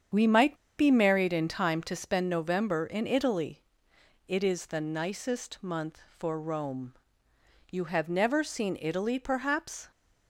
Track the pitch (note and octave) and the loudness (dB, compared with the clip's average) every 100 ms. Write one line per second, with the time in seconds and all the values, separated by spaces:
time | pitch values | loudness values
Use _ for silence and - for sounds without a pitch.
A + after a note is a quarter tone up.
0 | _ G3+ A3+ A3 D4 - _ - D4 B3+ | _ 2 6 6 4 0 _ 2 6 8
1 | G3 G3 F#3 E3+ D#3+ - F3+ D#3+ - F3 | 6 4 2 0 -2 0 0 0 -4 -10
2 | - F#3+ F3+ E3+ D#3+ F3+ A3 D#3+ D#3+ G#3 | -2 -2 0 -2 0 -2 0 -2 -2 -4
3 | A3+ C4 C4+ F#3 C#3+ D3 _ _ _ _ | 0 0 2 0 -4 -8 _ _ _ _
4 | _ _ - F#3 G3 F3 - D#3 D#3 D#3 | _ _ -4 0 0 -2 -4 -6 -4 -4
5 | F3 G3+ - B3 - - F#3+ E3 D#3 - | -4 -4 -4 -4 -6 -12 -6 -4 -6 -10
6 | - _ E3 D#3+ D#3 D#3 C#3+ C3 B2 _ | -20 _ -4 -4 -4 -4 -4 -6 -10 _
7 | _ _ _ _ _ _ _ F3+ E3 F3 | _ _ _ _ _ _ _ -6 -2 -2
8 | D#3+ F3 A3+ D4 D4+ - G3+ E3 D#3 F3 | 0 0 2 2 -2 -4 -4 -2 -2 -2
9 | G#3+ B3+ - C4 C4+ D4+ - - - _ | -2 -4 -2 -2 0 -2 -4 -16 -18 _
10 | _ _ | _ _